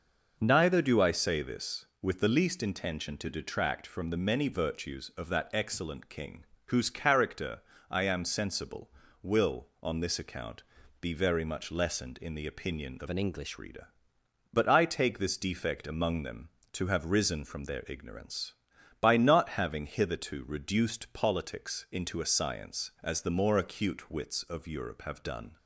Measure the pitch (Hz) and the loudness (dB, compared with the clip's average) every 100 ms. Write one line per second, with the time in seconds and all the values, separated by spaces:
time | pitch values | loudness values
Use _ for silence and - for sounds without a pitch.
0 | _ _ _ _ 110 143 180 180 131 117 | _ _ _ _ 4 6 6 4 6 6
1 | 90 - - 80 64 53 - - - _ | 6 4 2 0 -2 -6 -8 -8 -12 _
2 | 92 90 104 131 185 - 104 - 90 78 | -2 4 4 6 4 0 -4 -2 -4 -4
3 | - 73 82 78 73 - 80 65 - - | -6 -6 -6 -6 -4 0 0 0 -8 -6
4 | 85 85 95 123 143 92 78 - - 67 | -2 0 2 2 0 0 -2 -2 -10 -10
5 | - - 82 85 - 107 104 - 82 69 | -12 -10 -2 -2 0 -4 -2 -6 -6 -8
6 | - - 73 - - - - 123 - - | -12 -12 -12 -12 -20 -20 0 2 2 0
7 | 147 135 110 - 71 55 _ - _ 92 | 4 4 4 0 -8 -8 _ -20 _ 0
8 | 95 90 85 - 101 - 69 - - - | 0 0 0 -2 -2 -4 -6 -10 -12 -20
9 | - _ 87 107 92 62 - _ 80 82 | -20 _ 0 4 4 0 -12 _ -4 -2
10 | 85 - 78 - 57 - _ - - _ | -2 -4 -6 -10 -10 -12 _ -20 -20 _
11 | 87 80 92 85 78 78 - 82 85 - | -4 2 4 4 0 -4 -4 0 0 -2
12 | 64 62 82 76 76 - 95 80 69 64 | -8 -10 -8 -6 -6 -4 -4 -4 -6 -10
13 | 76 87 98 78 73 - 50 - - _ | -4 -2 -2 -4 -10 -10 -14 -16 -18 _
14 | _ _ _ _ _ 117 113 147 165 - | _ _ _ _ _ 0 6 6 4 2
15 | 127 101 95 - 95 87 85 76 73 78 | 0 2 -2 0 -2 0 -2 -4 -6 -2
16 | 82 82 67 57 80 _ _ - 92 92 | 0 0 -4 -10 -16 _ _ -4 0 0
17 | 80 101 95 80 69 76 69 67 - 69 | 2 2 2 -2 -6 -8 -6 -6 -8 -12
18 | 60 55 - - - _ _ _ - _ | -12 -14 -10 -8 -8 _ _ _ -20 _
19 | 113 117 123 165 - - 87 76 73 - | 4 6 8 6 4 -2 -2 -2 -6 0
20 | 98 82 - 71 64 76 69 101 117 - | 0 0 -4 -8 -6 -8 -2 0 0 -2
21 | - - 113 92 - - - - - 92 | -12 0 0 0 -4 -12 -8 -10 -8 -6
22 | 87 82 76 - 73 55 50 - - _ | -4 -4 0 0 0 -4 -10 -10 -10 _
23 | 82 80 90 87 104 104 90 - 101 65 | -4 -4 -2 2 4 2 0 -2 -2 -2
24 | - 78 64 - - 82 82 73 58 53 | -8 -8 -6 -8 -6 -10 -6 -6 -8 -8
25 | - 76 78 62 55 - | -10 -8 -8 -8 -12 -18